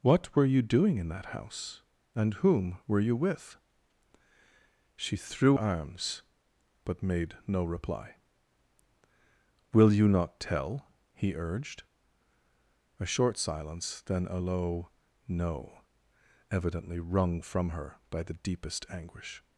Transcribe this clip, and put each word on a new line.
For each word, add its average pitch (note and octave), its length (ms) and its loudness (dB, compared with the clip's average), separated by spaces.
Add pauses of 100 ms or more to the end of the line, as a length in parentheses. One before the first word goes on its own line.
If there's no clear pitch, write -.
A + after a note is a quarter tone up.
What C#3 320 4
were C#3+ 120 6
you C3 160 4
doing C#3 340 4
in E2+ 120 -4
that F2 180 -10
house, - 560 -12 (320)
and G#2+ 180 2
whom G2+ 540 2
were G#2 120 2
you A2+ 160 2
with?" E3 420 -6 (1400)
She - 200 -6
threw - 440 2
arms, F2+ 640 -4 (640)
but - 180 -4
made F2 340 -2 (120)
no F#2+ 160 0
reply. E2 500 -6 (1600)
"Will A2 180 10
you G#2 140 6
not F#2+ 320 4
tell?" E2 540 -6 (220)
he G2 200 -4
urged. E2+ 480 -8 (1160)
A F#2+ 60 -4
short B2 300 0
silence, D#2 680 -8
then F2+ 260 -2
a F2+ 100 -6
low F2+ 540 -4 (380)
"No," E2+ 560 -6 (680)
evidently F2 480 -4
wrung F2 400 0
from F2+ 300 -2
her D#2 260 -8 (140)
by E2+ 120 -4
the E2+ 180 -10
deepest - 500 -6
anguish. - 540 -14 (140)